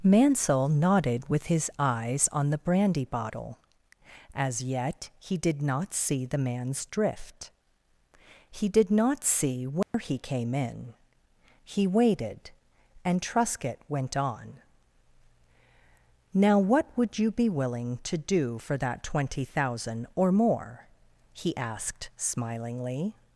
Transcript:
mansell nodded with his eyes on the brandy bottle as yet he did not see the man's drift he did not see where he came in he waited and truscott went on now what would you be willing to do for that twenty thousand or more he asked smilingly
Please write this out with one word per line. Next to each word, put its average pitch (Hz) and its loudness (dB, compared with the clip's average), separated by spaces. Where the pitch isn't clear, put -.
mansell 196 6
nodded 151 2
with 147 0
his 160 0
eyes 123 0
on 143 0
the 147 0
brandy 175 2
bottle 117 -8
as 131 -2
yet 127 -6
he - -6
did 156 0
not 147 -2
see 131 -2
the 139 -2
man's 127 -4
drift - -4
he - -4
did 202 4
not 226 2
see 127 0
where 156 -2
he 269 -2
came 123 -2
in 117 -6
he - 0
waited 190 0
and 180 2
truscott - -2
went 135 -4
on 110 -6
now 202 6
what 214 2
would 240 0
you 220 2
be 233 2
willing 120 -2
to - -4
do 143 0
for 139 -4
that 127 -4
twenty 139 -2
thousand 120 -4
or 180 4
more 180 2
he - -4
asked - -8
smilingly 123 -6